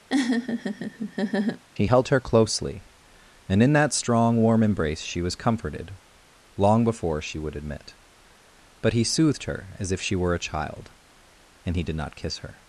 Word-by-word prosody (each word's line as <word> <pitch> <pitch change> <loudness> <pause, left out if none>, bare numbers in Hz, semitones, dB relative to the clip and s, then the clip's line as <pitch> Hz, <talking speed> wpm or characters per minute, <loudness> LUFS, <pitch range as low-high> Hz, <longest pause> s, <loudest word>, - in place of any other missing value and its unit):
He 105 - +2
held 125 +5 +4
her 135 -2 +3
closely, 110 - +1 0.6
and 95 +3 +4
in 130 +5 +6
that 150 0 +5
strong 115 -1 +3
warm 115 0 +5
embrace 80 -7 0
she 85 - -5
was 90 0 -2
comforted 100 - -4 0.6
long 105 +4 +4
before 85 -10 -1
she - - -7
would 75 -1 -8
admit; 75 -1 -12 0.9
but 110 - +2
he 115 0 +3
soothed 140 +6 +2
her 95 -1 -9
as 95 -3 -5
if 95 - -1
she - - -1
were 90 -1 0
a 85 - -2
child, - - -7 0.7
and 90 - -3
he 90 - -1
did 80 0 -6
not 75 -2 -8
kiss - - -6
her. - - -16
100 Hz, 160 wpm, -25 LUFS, 85-115 Hz, 0.9 s, in